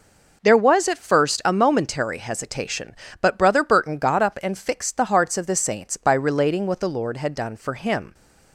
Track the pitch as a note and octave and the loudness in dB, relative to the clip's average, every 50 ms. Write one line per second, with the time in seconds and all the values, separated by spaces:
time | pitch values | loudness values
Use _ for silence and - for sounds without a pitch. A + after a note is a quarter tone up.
0 | _ _ _ _ _ _ _ _ - G#3 A3+ A3+ G#3 C4 E4 G4 F4+ F#4+ E4+ - | _ _ _ _ _ _ _ _ 4 4 6 6 6 4 4 4 2 -2 -6 -6
1 | - - F#3+ D#3 D3 D3 - - - F#3 F#3 G3 A3+ C#4 D4+ A3+ D#3 - - D3+ | -2 2 2 2 4 2 -2 -2 -2 -2 2 2 2 2 2 2 -2 -2 -4 -4
2 | A#2+ A2+ E2 E2+ - A#2+ A2+ - - - - C3+ G2 - - - - - - - | -4 -4 -6 -10 -8 -8 -8 -8 -8 -10 -8 -8 -8 -8 -8 -10 -10 -14 -18 -20
3 | - - - - - F3+ - - F#3 F#3+ G#3+ C#4+ D4+ - A3 F3+ - D3+ D3+ C#3+ | -20 -20 -8 -2 -2 -2 0 4 2 4 4 2 2 4 2 2 2 0 -6 -2
4 | C#3 C3 D3+ F#3+ G#3+ G3 - - - F#3+ G3 - - - B3+ _ - - - - | 0 0 2 2 0 0 -2 -6 -6 -6 -6 -6 -6 -6 -6 _ -8 -6 -2 -2
5 | B3 - G#3+ F#3 F3 E3+ - F#3+ F3 E3+ F#3 - - - G#2+ G2+ F2 _ - - | -2 2 2 2 2 2 -2 -6 -4 -2 -2 -2 -2 -4 -6 -8 -8 _ -12 -2
6 | _ C#3+ C3+ C3+ C#3 D3+ C#3+ C#3+ C#3+ D3+ E3 F#3 G3+ F#3 F#3 - G3+ F#3 D3 B2 | _ 2 2 4 2 0 0 2 0 0 0 -2 -4 -4 -4 -4 -4 -4 -4 -4
7 | A2+ A#2 A#2+ B2 D3+ D3 D3 B2+ A2+ A2+ A2 - - C#3+ B2+ A2+ - A3+ G#3+ B2+ | -6 -6 -6 -6 -6 -6 -6 -6 -8 -8 -8 -8 -8 -10 -10 -6 -4 -4 -4 -4
8 | D#2 - _ _ _ _ _ _ _ _ | -6 -10 _ _ _ _ _ _ _ _